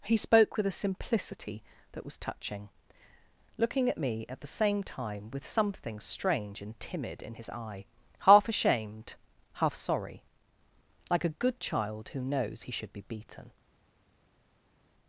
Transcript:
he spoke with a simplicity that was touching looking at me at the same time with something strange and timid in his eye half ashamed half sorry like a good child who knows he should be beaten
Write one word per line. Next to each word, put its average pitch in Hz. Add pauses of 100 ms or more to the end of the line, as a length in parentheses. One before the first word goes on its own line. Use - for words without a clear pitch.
he 226
spoke 226
with 196
a 196
simplicity - (280)
that -
was -
touching - (880)
looking 247
at -
me 113
at 127
the -
same 208
time 104
with 139
something 190
strange 104
and 104
timid 113
in 120
his -
eye 107 (360)
half 202
ashamed 113 (400)
half -
sorry 101 (880)
like 175
a 156
good 247
child 107
who 131
knows 127
he -
should -
be 104
beaten - (1600)